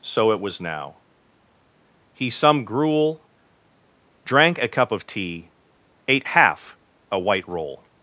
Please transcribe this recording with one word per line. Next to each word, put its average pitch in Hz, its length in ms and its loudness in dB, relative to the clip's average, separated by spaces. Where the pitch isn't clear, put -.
So 110 300 0
it 104 80 0
was 95 200 -8
now. 78 380 -10
He 127 180 -6
some 147 360 2
gruel, 151 560 0
drank 151 380 4
a 120 60 0
cup 127 240 0
of 101 140 -4
tea, 87 460 -10
ate 135 200 0
half 117 500 2
a 98 80 -2
white 95 280 0
roll. 78 420 -10